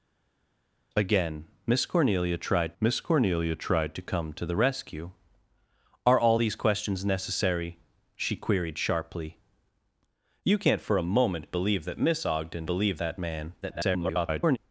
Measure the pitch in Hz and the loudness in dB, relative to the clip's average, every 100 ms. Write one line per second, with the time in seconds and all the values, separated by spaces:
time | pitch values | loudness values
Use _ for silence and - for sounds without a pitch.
0 | _ _ _ _ _ _ _ _ _ - | _ _ _ _ _ _ _ _ _ -2
1 | 98 101 82 78 80 _ - 127 - 175 | 2 2 2 -4 -10 _ 0 0 2 2
2 | 135 95 90 85 - 92 82 - 110 - | 4 2 2 -2 0 0 0 0 0 0
3 | - 160 104 85 82 82 - 87 78 - | 0 2 4 2 0 -2 0 2 2 -6
4 | - 90 80 76 85 87 127 131 - 78 | -4 -2 -2 -6 -2 2 0 0 -10 -10
5 | 87 - _ _ _ _ _ _ _ _ | -10 -14 _ _ _ _ _ _ _ _
6 | - 127 117 113 113 - 113 101 - 92 | 2 4 4 4 2 2 0 0 -2 -2
7 | 98 95 - - 95 87 85 - _ _ | 0 -2 -2 -2 0 0 -4 -8 _ _
8 | _ - - 107 - 95 82 78 - 85 | _ -8 -6 -4 0 0 0 -4 -2 -2
9 | - 87 80 - _ _ _ _ _ _ | -2 -8 -8 -12 _ _ _ _ _ _
10 | _ _ _ _ 262 285 151 104 - 98 | _ _ _ _ 0 2 4 2 2 0
11 | 87 110 117 85 78 87 98 98 82 76 | 2 2 2 -2 -4 -2 0 -2 -4 -2
12 | 151 156 90 80 82 85 82 90 104 85 | -2 0 -2 -2 -4 -6 -4 0 0 -2
13 | 82 80 85 80 78 - 92 - 98 92 | -4 -4 -6 -6 -8 -10 -10 -4 -2 0
14 | 85 85 85 78 165 131 _ | -2 -2 -2 0 0 0 _